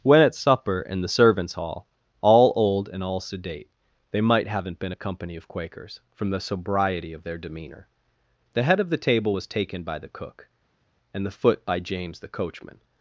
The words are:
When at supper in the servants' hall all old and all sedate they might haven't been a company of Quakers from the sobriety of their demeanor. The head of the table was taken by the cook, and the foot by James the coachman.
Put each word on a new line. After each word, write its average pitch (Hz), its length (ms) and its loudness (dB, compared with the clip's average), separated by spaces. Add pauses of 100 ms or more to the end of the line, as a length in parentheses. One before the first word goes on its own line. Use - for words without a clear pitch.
When 143 180 8
at 143 120 6
supper 104 480 0
in 92 200 -6
the 90 60 -4
servants' 95 460 4
hall 85 340 -10 (340)
all 117 340 8
old 101 340 2
and 95 140 -8
all 92 160 -4
sedate 90 500 -12 (420)
they 104 100 0
might 113 260 2
haven't 92 320 -6
been 92 120 -6
a 90 60 -8
company 87 420 -8
of 80 100 -14
Quakers - 540 -12 (140)
from 101 160 -4
the 95 100 -4
sobriety 95 720 -2
of 80 120 -16
their 85 140 -8
demeanor. 80 500 -14 (640)
The 120 100 0
head 180 160 2
of 185 100 -4
the 165 80 0
table 110 380 0
was 95 140 -4
taken 95 360 -6
by 80 160 -8
the 78 100 -14
cook, - 400 -16 (640)
and 98 120 -4
the 101 60 -6
foot - 320 2
by 92 160 -2
James 90 400 -8
the - 80 -16
coachman. - 520 -10 (200)